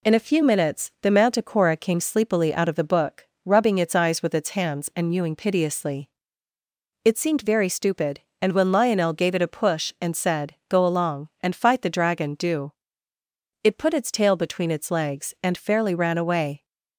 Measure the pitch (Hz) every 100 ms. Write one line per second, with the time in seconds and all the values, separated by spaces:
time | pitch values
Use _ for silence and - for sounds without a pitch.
0 | 214 220 - 302 294 202 160 - - _
1 | 202 202 233 240 - 214 175 160 - 175
2 | - - - 175 160 147 170 156 156 180
3 | 147 - _ _ 185 208 220 190 170 185
4 | 170 165 160 160 - 202 175 143 - -
5 | 170 180 170 156 214 190 151 - 151 139
6 | 139 _ _ _ _ _ _ _ _ _
7 | 226 226 311 302 214 214 185 - 202 190
8 | 147 143 _ _ 190 185 185 190 247 202
9 | 165 160 180 180 175 - 208 160 - _
10 | 175 165 185 156 147 _ _ 185 180 180
11 | 170 143 151 _ 180 - 240 254 180 170
12 | 170 170 147 147 175 156 143 _ _ _
13 | _ _ _ _ _ _ 214 - 311 320
14 | - - 208 185 170 - 170 151 - 165
15 | 151 139 - - 180 180 - 214 214 170
16 | 170 165 170 175 147 147 _ _ _